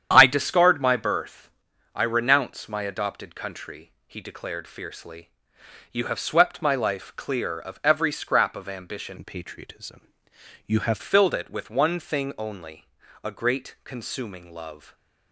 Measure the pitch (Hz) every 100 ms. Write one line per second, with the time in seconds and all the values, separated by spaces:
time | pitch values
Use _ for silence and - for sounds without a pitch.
0 | _ 110 135 135 - 180 180 151 131 123
1 | 104 90 78 - - _ _ _ _ -
2 | 117 117 120 143 123 - - 107 101 98
3 | 104 - 95 - 104 87 - 76 78 _
4 | _ - 98 - 95 85 80 - 87 -
5 | 85 82 - _ _ _ - - - 120
6 | 117 117 - 156 175 - 151 135 107 98
7 | - - - 127 98 82 80 - 147 151
8 | 160 143 - 123 101 104 92 95 90 104
9 | - 92 85 92 85 - - - - -
10 | _ _ _ _ - - - 107 117 110
11 | - 202 190 95 87 101 - 120 156 175
12 | - 143 139 143 110 101 82 80 _ _
13 | - - 107 104 120 131 131 - - 127
14 | 110 - 113 92 87 85 80 76 - _
15 | _ _ _